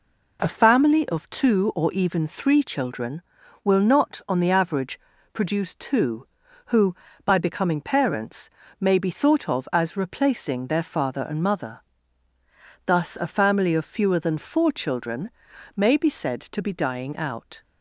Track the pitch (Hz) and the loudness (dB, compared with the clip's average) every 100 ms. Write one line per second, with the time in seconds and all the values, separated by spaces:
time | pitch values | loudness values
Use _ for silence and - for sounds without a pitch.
0 | _ _ _ _ 165 - 220 254 294 311 | _ _ _ _ -4 4 6 6 4 2
1 | - 160 - - 262 196 208 - 160 190 | 0 -4 -4 0 2 2 0 0 -2 0
2 | 180 175 156 - 277 294 - - 127 127 | 0 0 -4 -2 2 2 2 -4 -6 -6
3 | 120 156 _ _ - _ 202 196 208 285 | -6 -8 _ _ -20 _ 2 4 4 4
4 | - - - 180 175 190 180 143 127 - | 2 -6 -2 0 2 2 2 -2 -4 -10
5 | _ _ _ - 190 202 190 - - 262 | _ _ _ -6 -2 -2 -4 -8 -4 0
6 | 135 113 - _ _ - - 233 196 175 | 0 -4 -12 _ _ -20 0 2 2 0
7 | - - - 190 170 - 180 156 - 277 | -20 -8 0 2 0 -2 -2 -2 0 0
8 | 254 110 113 - - _ - _ 190 190 | 2 -2 -6 -10 -10 _ -20 _ 2 2
9 | 185 - 285 302 - 127 - 180 165 - | 0 0 2 2 0 -4 -2 -2 -2 -4
10 | 185 - 277 240 - 123 127 160 165 165 | -6 0 0 0 -4 -4 -2 -2 -2 -2
11 | 135 135 - 151 185 202 113 113 _ _ | -2 -2 -4 -2 0 -2 -6 -14 _ _
12 | _ _ _ _ _ _ - _ - 175 | _ _ _ _ _ _ -20 _ 0 0
13 | 165 - 175 - 202 202 185 160 - - | 0 -6 -4 2 2 2 2 0 -2 -2
14 | 202 175 170 156 - 320 330 - - 123 | 0 2 0 -4 -2 0 0 0 -4 -4
15 | 117 117 202 _ _ - - - 208 294 | -4 -8 -8 _ _ -20 -12 0 2 2
16 | 311 - 143 123 - - 196 185 139 127 | 0 -2 -4 -4 -6 -6 -6 -4 -4 -4
17 | 131 147 151 117 _ - _ _ | -8 -6 -6 -6 _ -20 _ _